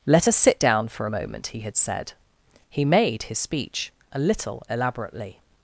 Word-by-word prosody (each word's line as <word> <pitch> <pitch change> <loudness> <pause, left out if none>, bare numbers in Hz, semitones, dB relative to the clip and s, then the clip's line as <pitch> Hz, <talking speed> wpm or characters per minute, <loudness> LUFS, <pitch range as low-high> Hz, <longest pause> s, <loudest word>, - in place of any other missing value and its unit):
"Let 160 +6 +6
us 235 -2 +6
sit 260 - +6
down 110 +1 +3
for 105 -1 -7
a 105 0 -4
moment," - - -7
he 115 - -11
had 105 -2 -9
said. - - 0 0.6
He 145 - -2
made 145 - +3
his 110 - -5
speech - - -4 0.2
a 135 - -7
little 205 +10 -2
elaborately. 120 -2 -5
125 Hz, 180 wpm, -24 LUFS, 110-160 Hz, 0.6 s, Let